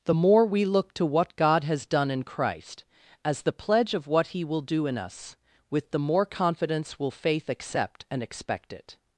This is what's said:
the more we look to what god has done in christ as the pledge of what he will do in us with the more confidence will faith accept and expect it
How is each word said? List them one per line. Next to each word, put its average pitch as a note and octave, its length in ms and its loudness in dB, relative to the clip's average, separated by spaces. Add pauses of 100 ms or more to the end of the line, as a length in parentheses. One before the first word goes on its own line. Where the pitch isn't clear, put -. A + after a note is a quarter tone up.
the E3 100 2
more G3 320 6
we G3+ 180 0
look G3 300 0
to F3 120 0
what D#3 300 0
god D#3 300 2
has D3+ 200 -2
done C#3+ 240 0
in C3 140 -4
christ - 640 -6 (400)
as D3+ 160 -2
the D#3+ 100 0
pledge G#3+ 420 0
of D#3+ 140 -4
what D#3+ 200 2
he F3 180 -6
will D#3 160 -4
do D3+ 260 -2
in B2+ 100 -2
us - 380 -12 (340)
with D3 220 -2
the D3+ 80 -2
more D#3+ 260 2
confidence D#3+ 760 -2
will C#3 120 -2
faith D#3 380 -2
accept - 600 -6
and C3 140 -4
expect - 480 -8
it - 260 -18 (200)